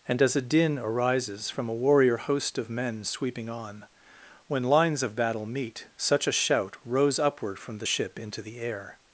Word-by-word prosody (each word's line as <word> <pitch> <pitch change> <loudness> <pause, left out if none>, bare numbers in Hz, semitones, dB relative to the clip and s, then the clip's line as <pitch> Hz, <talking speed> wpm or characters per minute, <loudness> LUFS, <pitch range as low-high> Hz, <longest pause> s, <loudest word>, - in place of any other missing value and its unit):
And 125 - 0
as 130 -1 +5
a 140 - +2
din 155 +2 +3
arises 120 -2 -1
from 115 - -4
a - - -4
warrior 130 0 +5
host 140 +2 -2
of 115 - -4
men 115 -2 -4
sweeping 120 +1 -4
on, 110 -3 -10 0.6
when 135 -3 -2
lines 150 +2 +4
of 110 -5 -3
battle 115 -2 -1
meet, 120 0 -7
such - - +2
a - - +1
shout - - +2
rose 135 +3 +2
upward 145 -9 -1
from 110 -3 -11
the - - -6
ship - - -1
into 110 -2 -9
the 110 +2 -13
air. 115 -5 -7
120 Hz, 190 wpm, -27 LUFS, 115-135 Hz, 0.6 s, as